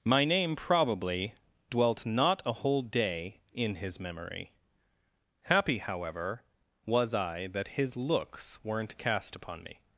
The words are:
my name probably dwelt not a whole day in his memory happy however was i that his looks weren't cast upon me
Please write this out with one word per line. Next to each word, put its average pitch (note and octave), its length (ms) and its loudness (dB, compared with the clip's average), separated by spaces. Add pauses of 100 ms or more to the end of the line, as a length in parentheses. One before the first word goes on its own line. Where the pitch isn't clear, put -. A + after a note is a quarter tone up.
my C3+ 220 6
name E3+ 300 2
probably G2 800 2 (340)
dwelt A#2 380 2
not C3+ 360 2
a A#2+ 100 0
whole C#3 280 2
day G2+ 600 -2 (120)
in A2 220 -2
his F2+ 240 -6
memory F2 540 -8 (880)
happy F3 340 2
however F2+ 640 -4 (460)
was A#2 260 4
i F2+ 340 -2
that G2 220 -2 (100)
his C3+ 160 0
looks B2 680 -2
weren't A2 340 -4
cast - 380 -2
upon E2 280 -12
me E2 200 -16 (160)